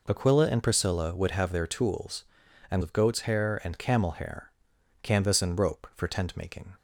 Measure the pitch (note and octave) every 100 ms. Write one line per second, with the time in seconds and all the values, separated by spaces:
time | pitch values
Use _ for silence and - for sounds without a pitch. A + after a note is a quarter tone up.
0 | - G2+ C3 C#3+ D#3 A#2 A#2 - G2 E2+
1 | E2 F2+ F#2 F2+ F#2 F2+ E2 - A#2+ F2
2 | - - - _ _ - - F#2 E2+ -
3 | A2 A2+ - G#2+ G#2+ G#2+ F2 F2 - A#2+
4 | F2 - - - - _ _ _ _ _
5 | - G#2 G2 G2 F2+ F2 F#2 - - -
6 | F2 - F2+ - E2 - F#2+ F#2+